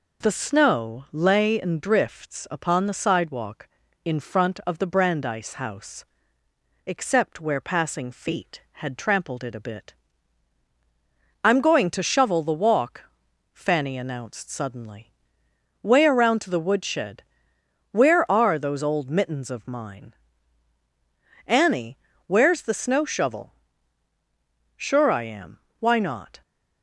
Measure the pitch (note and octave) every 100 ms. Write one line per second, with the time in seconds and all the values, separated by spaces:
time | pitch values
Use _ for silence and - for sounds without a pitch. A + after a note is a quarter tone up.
0 | _ _ A3 - - D4 C#4+ C3 A2+ A#2+
1 | C#3 D3+ F3+ G#3 G#3+ A3 F#3 D#3+ F#3+ G#3+
2 | A#2+ - - - - - F3 F3 G3+ G3
3 | G#3+ F3+ E3 C3+ G#2 - - _ _ _
4 | E3 D#3 - F#3+ F3+ F3+ - E3 F3+ F#3+
5 | F#3 D#3+ B2+ A2+ - - B2 G2+ - -
6 | - _ _ _ _ _ _ _ - F3+
7 | - C4 - - D#3 C#3 - F3+ D#3+ -
8 | B2 - - D3+ - - _ - D3+ C3
9 | - G3 F3 B2 B2 A2 A#2 G#2+ - _
10 | _ _ _ _ _ _ _ _ _ _
11 | _ _ _ _ G#3 B3+ D#4 D#4+ F3 F#3+
12 | F3 - B3+ E3+ D#3 D#3 G#3+ F#3+ A#2+ -
13 | - _ _ _ _ _ - E3 C#3 C3
14 | B2+ B2 A#2 - - - C#3 B2 A2+ G#2
15 | - _ _ _ _ _ _ _ G3 C4
16 | D#4 B3+ A#3 A3+ - F3 E3 G3+ - -
17 | G#2 - _ _ _ _ _ _ _ G3+
18 | C#4+ E4+ - G3+ A3+ D#3 C#3+ C#3+ D3 D3+
19 | C3 E3 G3+ D3 B2+ B2 - B2 G#2+ G2
20 | - _ _ _ _ _ _ _ _ _
21 | _ _ _ _ - A#3+ E4 D3+ A2+ -
22 | _ _ - G3 D4 F4 - G#3+ - B3
23 | D4+ - C#3 A2 A2 _ _ _ _ _
24 | _ _ _ _ _ _ _ _ - C#4+
25 | C#4+ C3+ A2+ G#2+ F2 G#2+ _ _ A3+ A#3
26 | F#3 A2+ E2 - _ _ _ _